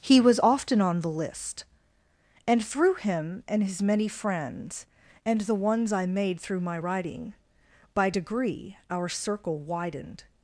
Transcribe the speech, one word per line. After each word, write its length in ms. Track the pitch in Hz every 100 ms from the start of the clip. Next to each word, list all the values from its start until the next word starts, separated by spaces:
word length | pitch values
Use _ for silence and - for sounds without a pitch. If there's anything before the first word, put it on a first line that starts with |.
He 160 | - 262
was 200 | 240 220
often 400 | 220 262 - 220
on 200 | 190 170
the 80 | 165
list, 560 | 156 156 - - - - _ _ _ _ _ _ _ -
and 180 | 233
through 300 | 208 269 359
him 480 | 370 214 170 156 180 -
and 160 | 214
his 180 | 196 185
many 240 | 202 214 214
friends 800 | - 208 180 135 - 170 - - _ _ _
and 160 | 220 226
the 140 | 208
ones 360 | 208 202 226 226
I 160 | 202 185
made 320 | 190 196 175
through 220 | - 185
my 180 | 175 170
writing, 580 | 175 190 180 247 240 - _ _ _ _ _
by 160 | - 190
degree 680 | 190 165 233 247 117 190 - _
our 160 | 180 175
circle 500 | - - 208 175 151
widened. 680 | 147 170 175 143 - - - _